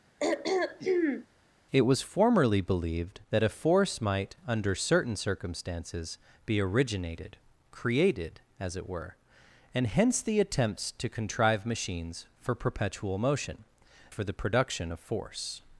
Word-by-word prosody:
It 130 -3 +6
was 135 0 +5
formerly 170 - +5
believed 85 0 -3
that 110 0 +3
a 110 - +5
force 190 0 +3
might 100 -2 -1
under 105 -4 0
certain 125 - +2
circumstances 85 -3 -5 0.3
be 105 -2 +1
originated 95 -5 -1 0.3
created, 125 - +1 0.2
as 95 -1 -5
it 90 - -9
were 85 -3 -8 0.6
and 125 0 +1
hence 215 - +4
the 215 -2 +1
attempts 130 - +1
to - - -5
contrive 110 -1 +2
machines 85 -7 -5 0.2
for - - -1
perpetual 95 -1 -3
motion 125 -4 -1 0.4
for - - -5
the - - -5
production 85 -1 0
of 85 - -9
force. - - -6
105 Hz, 120 wpm, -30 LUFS, 90-130 Hz, 0.6 s, It